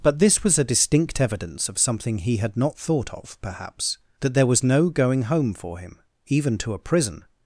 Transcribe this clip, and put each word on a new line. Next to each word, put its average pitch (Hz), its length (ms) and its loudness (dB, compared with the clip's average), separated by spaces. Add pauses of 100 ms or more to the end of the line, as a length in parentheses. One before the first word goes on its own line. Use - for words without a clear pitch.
But 147 160 2
this 202 240 4
was 202 140 2
a 151 60 2
distinct 147 580 2
evidence 92 480 -4
of 95 80 -8
something 113 400 -2
he 107 200 0
had 107 200 -2
not 139 200 0
thought 147 360 -2
of, - 280 -16
perhaps, - 560 -8 (240)
that 131 120 -2
there 135 140 4
was 123 160 4
no 139 260 4
going 131 340 0
home 127 300 0
for 87 240 -10
him, 90 220 -16 (280)
even 139 320 2
to 113 140 -4
a 95 60 -6
prison. 110 460 0 (200)